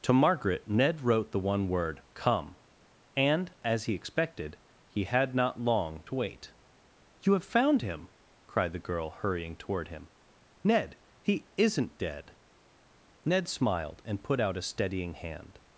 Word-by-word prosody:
To 125 - +5
Margaret 130 - +4
Ned 135 +9 +3
wrote 115 -3 +3
the 100 - 0
one 100 0 0
word 85 -4 -1
"Come," - - 0 0.6
and 150 +6 +3
as 115 -1 +1
he 110 - 0
expected, 160 - -3 0.3
he 105 - -2
had 130 +4 +2
not 125 -1 +2
long 95 -10 0
to - - -7
wait. - - -4 0.7
"You 195 - +5
have 190 -3 +3
found 260 +5 +4
him!" 80 -3 -6 0.4
cried 90 -2 0
the 90 - -5
girl, 85 -2 -4
hurrying 85 -5 -4
toward - - -4
him. - - -14 0.5
"Ned, 220 +2 +3 0.2
he 205 - 0
isn't 200 - +2
dead!" - - -7 0.9
Ned 180 +3 +3
smiled 95 - -1
and 100 -3 -5
put 140 +3 0
out 100 -4 +1
a - - -3
steadying 90 -1 -3
hand. 80 +1 -11
110 Hz, 150 wpm, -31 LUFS, 90-145 Hz, 0.9 s, To